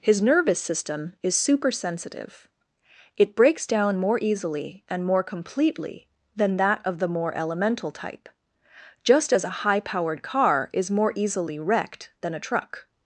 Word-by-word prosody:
His 215 -2 +4
nervous 265 - +4
system 155 0 -5
is 185 0 +1
supersensitive. 250 -10 -1 0.7
It 205 0 +3
breaks 275 +8 +5
down 205 -4 +1
more 205 +5 +2
easily 180 -5 -4
and 180 0 -4
more 190 +1 +3
completely 210 - -4 0.3
than 205 -3 +1
that 195 +2 +2
of 185 -2 -3
the 185 - -1
more 165 -1 -3
elemental 180 +9 -2
type, - - -12 0.8
just 295 +5 +5
as - - +4
a - - -6
high 205 -1 +3
powered 170 -7 -4
car 265 -1 +2
is 190 0 -1
more 210 +1 +1
easily 185 -7 -3
wrecked 205 +9 -2
than - - -5
a - - -6
truck. - - -5
195 Hz, 150 wpm, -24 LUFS, 175-215 Hz, 0.8 s, breaks